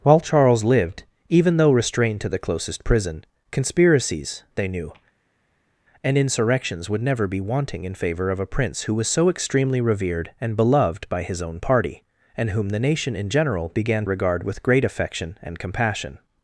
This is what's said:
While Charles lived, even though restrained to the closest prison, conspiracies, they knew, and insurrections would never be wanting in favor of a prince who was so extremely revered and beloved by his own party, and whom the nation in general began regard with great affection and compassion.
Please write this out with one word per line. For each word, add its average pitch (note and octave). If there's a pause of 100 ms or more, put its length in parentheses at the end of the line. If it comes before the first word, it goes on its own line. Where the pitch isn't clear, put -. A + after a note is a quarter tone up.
While D3+
Charles B2+
lived, G#2+ (260)
even E3+
though D#3
restrained A#2
to G#2
the F#2
closest -
prison, F#2 (280)
conspiracies, C3+ (140)
they G2+
knew, F2 (1120)
and C#3
insurrections B2
would G#2+
never A#2+
be F#2+
wanting G#2+
in F#2
favor F2+
of F#2+
a F#2+
prince -
who A2
was A2
so E3
extremely C3+
revered F#2+ (100)
and A2+
beloved A2+
by F2+
his F2+
own E2
party, - (320)
and A2+
whom G2+
the G#2
nation C3
in G2+
general G#2
began A2
regard F#2
with -
great B2+
affection F2
and E2+
compassion. F#2 (260)